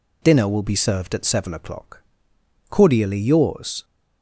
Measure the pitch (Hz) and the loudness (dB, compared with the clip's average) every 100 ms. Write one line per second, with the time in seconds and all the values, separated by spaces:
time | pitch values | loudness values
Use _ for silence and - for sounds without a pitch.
0 | _ _ 156 147 101 104 104 101 - 95 | _ _ 2 4 2 -2 -2 -4 -2 -4
1 | 90 110 - 107 92 80 - - _ - | -6 -8 -4 -4 -6 -12 -12 -16 _ -20
2 | _ _ _ _ _ _ _ - 196 117 | _ _ _ _ _ _ _ 4 4 4
3 | 101 101 110 160 113 - - - _ _ | 0 -4 0 2 2 -2 -12 -14 _ _
4 | _ _ | _ _